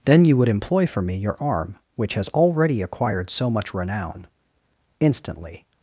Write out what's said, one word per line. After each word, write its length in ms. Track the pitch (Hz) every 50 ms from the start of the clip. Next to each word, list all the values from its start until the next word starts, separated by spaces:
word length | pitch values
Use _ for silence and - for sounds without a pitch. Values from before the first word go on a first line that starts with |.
| _
"Then 200 | - 147 170 175
you 120 | 160 139
would 120 | 123 123 120
employ 380 | 104 101 - - 175 190 185
for 140 | - - -
me 160 | 90 90 92
your 200 | 98 98 104 - -
arm 380 | 143 147 117 82 82 92 98 _ _ _ _
which 200 | - 110 101 -
has 140 | 107 95
already 540 | - - 151 165 175 170 156 160 160 139 110
acquired 480 | 92 - - - 127 117 101 92 92 -
so 200 | - - 127 123
much 240 | 113 107 101 - -
renown?" 540 | 95 90 92 101 104 95 85 - - 90 _ _ _ _ _ _ _ _ _ _ _ _ _ _ _
"Instantly!" 680 | 151 151 131 - - - 76 - 85 80 - - _ _ _ _